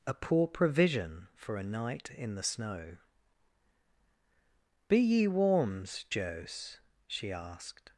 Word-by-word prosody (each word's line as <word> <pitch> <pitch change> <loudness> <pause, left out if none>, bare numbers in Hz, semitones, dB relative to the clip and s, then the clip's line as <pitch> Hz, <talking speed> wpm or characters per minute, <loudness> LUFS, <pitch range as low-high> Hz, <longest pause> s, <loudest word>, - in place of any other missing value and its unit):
A 135 - -1
poor 165 +4 +2
provision 145 - +2
for 110 - -7
a 100 - -6
night 115 +5 -6
in 110 -5 -8
the 95 - -9
snow. 90 -7 -4 1.9
"Be 210 - +6
ye 230 -3 +5
warms, 175 - +2
Jos?" 85 -5 -6 0.3
she 100 - -5
asked. 85 -1 -11
110 Hz, 115 wpm, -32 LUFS, -, 1.9 s, Be